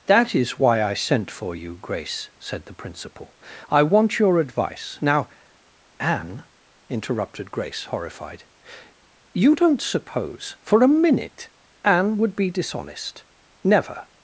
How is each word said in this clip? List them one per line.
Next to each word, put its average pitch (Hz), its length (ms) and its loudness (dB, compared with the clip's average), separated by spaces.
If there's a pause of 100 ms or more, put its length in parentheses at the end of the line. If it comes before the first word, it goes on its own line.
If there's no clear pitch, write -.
"That 220 300 4
is 127 240 0
why 117 240 4
I 101 100 0
sent 107 380 0
for 90 240 -8
you, 85 240 -10
Grace," - 600 -8
said - 280 -10
the - 80 -18
principal. - 600 -16 (340)
"I 147 120 6
want 208 360 2
your 185 220 4
advice. - 640 -4
Now 147 260 2 (720)
Anne?" 107 440 -4 (440)
interrupted 107 640 -6
Grace 87 340 -8
horrified. 82 580 -10 (920)
"You 262 220 4
don't 330 260 2
suppose, - 760 -6
for 226 220 4
a 254 60 6
minute, 311 640 2 (340)
Anne 202 340 4
would 208 180 0
be 190 140 0
dishonest? - 760 -8 (400)
Never! - 440 2 (160)